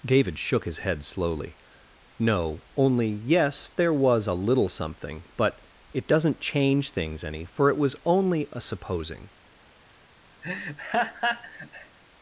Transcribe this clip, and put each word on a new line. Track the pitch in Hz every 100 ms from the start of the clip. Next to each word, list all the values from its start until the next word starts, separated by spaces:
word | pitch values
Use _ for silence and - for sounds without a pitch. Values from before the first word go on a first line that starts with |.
David | 120 131 104 78
shook | - 120
his | - 80
head | 98 80
slowly. | 71 - 85 80 82 - - - - - - -
"No, | 113 98 82 78 -
only | - 135 123 113
yes, | 104 117 175 147 - -
there | - 170
was | 147 131 117
a | 101
little | 90 101 131 95
something, | - 80 - 73 80 - -
but | 107 - - - -
it | 135 -
doesn't | 156 156 123
CHANGE | - 143 139 139 139
things | - 80 78
any, | 80 78
for | 85 - 139
it | 143
was | 143 -
only | 165 185 190 165 -
a | 123
'supposing.' | - 101 - 87 80 67 - - - - - - - - - - - - 170 196 190 147 - 226 226 - 240 233 - - - - - - - -